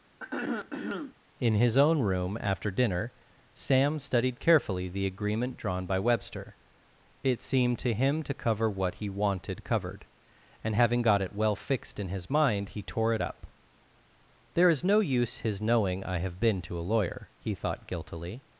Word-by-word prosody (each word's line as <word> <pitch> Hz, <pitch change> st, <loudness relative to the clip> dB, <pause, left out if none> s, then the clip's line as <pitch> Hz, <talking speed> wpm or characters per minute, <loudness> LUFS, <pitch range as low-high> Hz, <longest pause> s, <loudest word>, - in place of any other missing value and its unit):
In 115 Hz, -4 st, +2 dB
his 120 Hz, +2 st, +4 dB
own 150 Hz, +3 st, +6 dB
room 95 Hz, -1 st, 0 dB
after 100 Hz, +1 st, -1 dB
dinner 105 Hz, +1 st, 0 dB, 0.4 s
Sam 140 Hz, +3 st, +3 dB
studied 125 Hz, -2 st, 0 dB
carefully 100 Hz, -, +3 dB
the 95 Hz, +2 st, -3 dB
agreement 105 Hz, +6 st, -2 dB
drawn 90 Hz, 0 st, -3 dB
by 95 Hz, +1 st, 0 dB
Webster. 120 Hz, +4 st, -1 dB, 0.7 s
It 130 Hz, -3 st, +1 dB
seemed 125 Hz, -2 st, +2 dB
to 125 Hz, -, +1 dB
him 135 Hz, +8 st, +1 dB
to 140 Hz, -, -4 dB
cover 115 Hz, -4 st, 0 dB
what 95 Hz, -3 st, -2 dB
he 105 Hz, -, -5 dB
wanted 100 Hz, -4 st, -2 dB
covered, -, -, -3 dB, 0.6 s
and 110 Hz, -1 st, -1 dB
having 120 Hz, +2 st, +4 dB
got 105 Hz, -4 st, +4 dB
it 95 Hz, -, -5 dB
well 105 Hz, 0 st, +1 dB
fixed 130 Hz, -5 st, -3 dB
in 100 Hz, -, -4 dB
his 95 Hz, -1 st, -5 dB
mind 125 Hz, -10 st, +2 dB
he 105 Hz, -, -7 dB
tore 110 Hz, +3 st, 0 dB
it 110 Hz, -, 0 dB
up. -, -, -5 dB, 1.1 s
"There 175 Hz, +1 st, +6 dB
is 155 Hz, -5 st, +1 dB
no 200 Hz, +4 st, +5 dB
use 125 Hz, -, 0 dB
his 105 Hz, -3 st, -2 dB
knowing 105 Hz, -4 st, +2 dB
I 90 Hz, -2 st, -2 dB
have 90 Hz, 0 st, -5 dB
been 105 Hz, -5 st, +2 dB
to 85 Hz, 0 st, -6 dB
a 85 Hz, +1 st, -5 dB
lawyer," 105 Hz, -5 st, 0 dB
he -, -, -3 dB
thought -, -, -4 dB
guiltily. 85 Hz, +10 st, -7 dB
110 Hz, 170 wpm, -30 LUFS, 95-125 Hz, 1.1 s, own